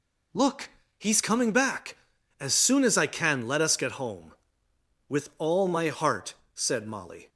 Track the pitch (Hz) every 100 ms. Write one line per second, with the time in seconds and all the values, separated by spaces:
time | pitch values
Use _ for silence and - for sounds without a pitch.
0 | _ _ _ 175 269 - - - _ _
1 | 202 214 - 226 233 220 262 165 - -
2 | _ _ _ _ 139 - - 277 254 185
3 | 156 - 165 135 113 151 160 - 131 120
4 | 123 92 80 - _ _ _ _ _ _
5 | _ 139 - _ 156 180 190 170 165 123
6 | 151 104 - - _ - - 127 107 107
7 | 87 85 82